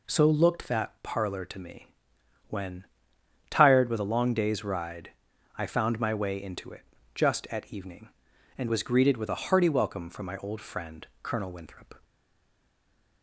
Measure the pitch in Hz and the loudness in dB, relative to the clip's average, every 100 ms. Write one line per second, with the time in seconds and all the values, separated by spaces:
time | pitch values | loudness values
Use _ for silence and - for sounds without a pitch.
0 | - - 156 151 170 170 - 113 107 _ | -2 4 4 6 4 4 -4 -4 -4 _
1 | - - 107 95 90 98 87 87 - _ | -6 -2 -2 -2 -8 -10 -12 -14 -20 _
2 | _ _ _ _ _ 101 95 90 - _ | _ _ _ _ _ -6 -6 -8 -14 _
3 | _ _ _ _ _ - 147 131 120 113 | _ _ _ _ _ 6 8 8 6 0
4 | 101 113 123 110 107 101 101 92 85 85 | 0 2 2 2 0 -2 -2 -4 -4 -10
5 | 82 _ _ _ _ - 101 127 113 113 | -16 _ _ _ _ -8 -4 0 0 0
6 | 110 107 101 98 101 90 - - _ _ | -2 0 -2 -2 -6 -10 -12 -16 _ _
7 | _ - 147 - - 110 - 104 90 87 | _ 0 0 0 -6 -8 -6 -10 -10 -14
8 | 110 _ _ _ _ - 117 110 - 123 | -20 _ _ _ _ -6 -2 -2 2 4
9 | 131 117 101 90 - 185 175 139 107 98 | 6 4 -2 -4 2 4 4 2 0 -2
10 | 85 - 92 95 101 107 - - 82 80 | -8 -10 -8 -8 -8 -8 -8 -8 -8 -14
11 | - _ - 117 95 90 80 - - - | -16 _ -6 -4 -4 -8 -14 -18 -20 -20
12 | _ _ _ _ _ _ _ _ _ _ | _ _ _ _ _ _ _ _ _ _
13 | _ _ | _ _